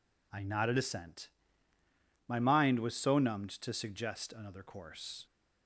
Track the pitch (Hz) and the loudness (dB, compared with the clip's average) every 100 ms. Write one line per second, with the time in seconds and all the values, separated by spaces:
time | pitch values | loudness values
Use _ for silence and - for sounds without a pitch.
0 | _ _ _ 101 101 104 113 127 127 98 | _ _ _ -8 -2 2 4 2 0 -6
1 | 82 - - _ _ _ _ _ _ _ | -10 -16 -18 _ _ _ _ _ _ _
2 | _ _ - 120 123 151 139 123 117 - | _ _ -4 2 6 8 6 4 2 0
3 | 135 143 127 104 101 - - 110 110 98 | 2 4 4 0 -6 -8 -6 -6 -6 -6
4 | 113 95 - 113 101 95 95 101 82 76 | -6 -6 -12 -10 -12 -12 -14 -14 -14 -14
5 | - - - _ _ _ | -12 -14 -16 _ _ _